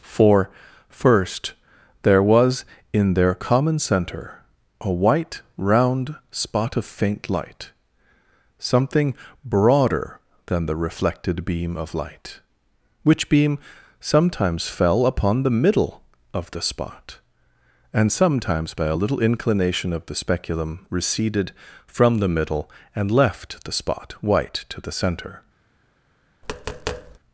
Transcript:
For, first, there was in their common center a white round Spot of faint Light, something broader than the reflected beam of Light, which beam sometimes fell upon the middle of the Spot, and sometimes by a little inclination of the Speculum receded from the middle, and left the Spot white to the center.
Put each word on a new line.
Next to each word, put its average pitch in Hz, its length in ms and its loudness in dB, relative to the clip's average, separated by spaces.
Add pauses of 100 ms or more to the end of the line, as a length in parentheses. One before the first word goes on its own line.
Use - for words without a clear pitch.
For, 104 480 4 (400)
first, - 640 0 (480)
there 98 220 6
was 120 420 4 (260)
in 101 220 2
their 90 220 2
common 151 440 0
center - 640 -4 (400)
a 104 100 -2
white 110 500 0 (160)
round 127 580 0 (160)
Spot - 440 -4
of 113 100 -2
faint - 440 -4
Light, - 420 -6 (880)
something 135 560 0 (320)
broader 113 760 2 (280)
than 87 180 0
the 78 100 -2
reflected 85 680 -4
beam 85 320 -4
of 80 160 -8
Light, - 460 -10 (640)
which - 260 2
beam 147 300 2 (400)
sometimes 113 680 0
fell 92 380 2
upon 123 380 0
the 135 80 0
middle 123 520 0 (300)
of 87 160 -6
the 85 140 -8
Spot, - 560 -10 (720)
and 107 180 2
sometimes 107 640 0
by 80 140 -2
a 78 80 0
little 104 260 -2
inclination 101 720 0
of 82 140 -6
the 90 100 -10
Speculum 82 720 -6
receded 101 640 -4 (340)
from 120 340 0
the 98 100 0
middle, 78 420 -2 (240)
and 101 160 -2
left - 540 0
the - 80 -8
Spot - 480 -8
white 98 480 0
to - 100 -12
the - 140 -12
center. - 500 -6 (1900)